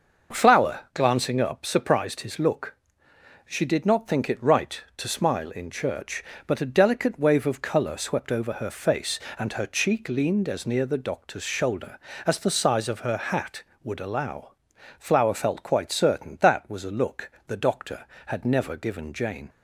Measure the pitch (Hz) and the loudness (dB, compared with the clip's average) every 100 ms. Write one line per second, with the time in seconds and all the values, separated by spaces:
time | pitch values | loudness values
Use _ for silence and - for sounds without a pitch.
0 | _ _ _ - 233 220 90 - - - | _ _ _ 4 8 8 6 -2 -10 2
1 | 131 123 - 127 117 - - 170 - 127 | 4 4 2 0 0 -2 -2 -2 2 0
2 | 101 - 107 - 156 - - _ _ _ | 0 -8 -10 0 0 0 -10 _ _ _
3 | _ _ - - _ - 151 160 190 226 | _ _ -20 -20 _ -4 0 0 2 0
4 | - 151 123 117 123 139 - - - - | 2 -2 0 0 4 4 2 -12 -16 -12
5 | - - 170 107 80 - 87 - 143 73 | -8 0 0 0 -4 -10 -10 -4 -4 -4
6 | - - - - - - 139 131 202 240 | -8 -12 -12 -18 -4 -4 2 6 6 4
7 | 254 - 151 147 143 127 - 160 90 78 | -2 2 4 4 2 -4 0 0 0 -6
8 | - 135 - 117 117 107 104 - - 95 | -4 -4 -2 -4 -2 -6 -8 -2 0 0
9 | - - - - 113 - 104 - - 220 | -2 -8 -8 -6 -6 -4 -4 -2 0 0
10 | - 127 147 208 185 95 113 123 131 143 | -2 0 2 2 0 -4 -2 0 0 -2
11 | 123 87 - 101 - - 135 95 - - | -4 -8 -10 -10 -6 -2 -2 -2 -8 -18
12 | - - - 156 202 - 147 113 110 107 | -18 -4 -2 0 -2 2 2 2 -2 -4
13 | 123 110 - 175 - - - _ 117 98 | -4 -4 -2 -4 -4 -14 -20 _ -10 -8
14 | 92 120 131 71 - _ _ _ - - | -4 -4 -6 -10 -16 _ _ _ -20 -20
15 | - 147 113 104 110 90 - 120 - - | 2 4 4 2 -2 -4 -2 -2 0 2
16 | 160 95 78 67 180 113 - 101 95 107 | 2 2 -6 4 4 4 -6 -10 -8 -2
17 | 127 - - _ - 107 135 - - - | -2 -4 -18 _ -10 0 0 -2 -12 -14
18 | - - - 101 120 131 95 82 117 90 | -14 -20 -10 -4 0 0 -2 -6 -8 -8
19 | 78 - 117 87 73 _ | -12 -6 -6 -6 -16 _